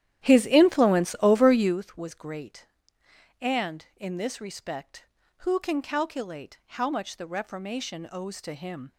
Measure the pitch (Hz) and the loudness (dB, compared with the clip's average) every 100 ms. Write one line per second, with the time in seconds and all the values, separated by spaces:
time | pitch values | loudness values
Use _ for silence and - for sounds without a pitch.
0 | _ _ - 254 214 277 349 294 226 180 | _ _ 6 6 8 6 6 6 4 4
1 | 180 - 208 214 262 247 196 180 202 - | 0 2 4 6 6 6 2 -2 -8 -12
2 | 170 - 156 151 127 - _ _ _ _ | -14 -12 -12 -12 -12 -20 _ _ _ _
3 | _ _ _ _ 254 262 185 156 - _ | _ _ _ _ -4 -2 -4 -8 -18 _
4 | 190 180 233 - 202 - - 143 - - | -8 -6 -6 -8 -14 -12 -10 -10 -12 -20
5 | _ _ _ _ 359 370 359 294 - 294 | _ _ _ _ -4 -4 -2 -6 -4 -6
6 | 311 285 202 151 131 - _ - 254 262 | -4 -6 -10 -12 -14 -20 _ -6 -4 -4
7 | 190 - 170 180 214 190 190 247 - 170 | -8 -12 -8 -8 -8 -12 -10 -10 -10 -12
8 | 165 185 190 196 - 147 180 170 135 | -12 -10 -12 -12 -14 -12 -12 -12 -14